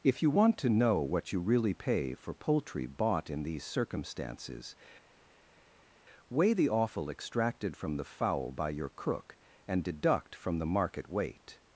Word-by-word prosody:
If 135 +3 +3
you 155 - +6
want 220 +7 +6
to 125 - +1
know 110 -6 +5
what 70 - -2
you - - 0
really 110 +1 +3
pay 65 -6 -1
for - - -9
poultry 150 - -1
bought 80 - 0
in 75 0 -4
these 80 -1 -5
circumstances, - - -5 1.5
weigh 170 - +5
the 200 - +4
offal 110 0 0
extracted 115 -7 -2
from 75 - -4
the 75 - -3
fowl - - -2
by 75 +3 -3
your 75 -2 -5
cook, - - -5 0.3
and 95 -2 0
deduct 80 -5 +1
from 85 -3 -3
the 80 - -2
market 90 +2 -1
weight. - - -5
95 Hz, 160 wpm, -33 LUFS, 75-120 Hz, 1.5 s, you